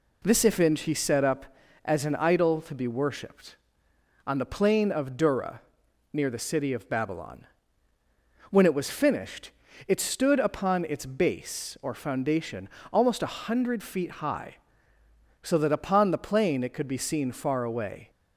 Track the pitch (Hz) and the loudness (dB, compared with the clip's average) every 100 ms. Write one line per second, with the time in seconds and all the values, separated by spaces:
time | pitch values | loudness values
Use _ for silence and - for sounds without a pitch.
0 | _ _ 175 233 220 190 165 151 - 151 | _ _ 2 4 4 6 4 4 -2 -2
1 | - 143 139 131 - _ _ _ - 151 | 2 2 2 0 -8 _ _ _ -2 0
2 | 151 143 160 175 165 160 156 135 123 117 | 0 0 2 4 2 0 -4 -6 -4 -2
3 | 143 117 - - - - _ _ _ _ | -4 -4 -14 -16 -20 -20 _ _ _ _
4 | _ _ - 139 123 - 202 214 208 156 | _ _ -4 -4 -4 2 2 4 2 0
5 | 131 127 156 127 - - _ _ _ _ | -4 2 2 2 -4 -12 _ _ _ _
6 | _ 151 143 117 - 160 143 120 - 113 | _ -2 -2 -2 -2 -2 0 -4 -2 -4
7 | 104 85 60 62 - _ _ _ _ _ | -2 -6 -12 -16 -20 _ _ _ _ _
8 | _ _ _ _ - 196 180 143 135 - | _ _ _ _ 2 6 6 4 -4 2
9 | 285 151 92 - - _ _ - - 185 | 2 2 -6 -14 -18 _ _ -20 -2 -2
10 | - - 269 285 202 - 190 185 170 143 | -2 0 2 4 2 0 0 0 -2 -6
11 | 131 131 170 - - - - - 135 113 | -8 0 0 0 -10 -12 -12 -8 -8 -6
12 | 151 131 131 160 - 98 95 - - 202 | -4 -2 0 0 -2 -12 -12 -18 -2 2
13 | 247 - 143 - - 240 247 233 - 190 | 2 0 -6 -6 -4 -2 0 -4 -4 -6
14 | 180 - 151 147 - - _ _ _ _ | -6 -6 -6 -6 -8 -20 _ _ _ _
15 | _ _ _ _ - 165 151 143 - 196 | _ _ _ _ -2 0 2 0 2 4
16 | 208 151 - 208 208 135 123 - 139 131 | 4 0 0 2 2 0 -4 -6 -6 -4
17 | - 160 131 120 147 131 120 117 101 101 | -4 -2 -4 -4 -2 -2 -2 -4 -6 -8
18 | 107 _ _ | -16 _ _